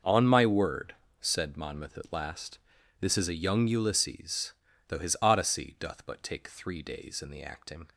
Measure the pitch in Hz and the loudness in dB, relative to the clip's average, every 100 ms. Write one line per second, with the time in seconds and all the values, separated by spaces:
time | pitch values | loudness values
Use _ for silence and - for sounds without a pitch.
0 | 92 107 123 123 117 101 90 67 - - | 6 6 8 8 6 4 2 -2 -10 -18
1 | _ _ - - 76 71 78 73 73 - | _ _ -4 -2 -2 -6 -8 -8 -10 -12
2 | 76 82 76 - - - _ _ _ _ | -8 -6 -6 -8 -14 -16 _ _ _ _
3 | 92 - 90 82 95 107 117 113 107 98 | 0 0 0 0 0 2 2 2 2 0
4 | - - - - - _ _ _ _ 80 | 0 -4 -8 -6 -6 _ _ _ _ -6
5 | 85 - 110 107 - - 67 - - - | -4 2 4 4 2 -2 -6 -10 -10 -10
6 | - - - - - - - 87 - - | -12 -12 -8 -10 -10 -10 -8 -8 -8 -10
7 | - - 73 73 71 71 - 76 82 | -10 -12 -10 -12 -12 -14 -16 -16 -16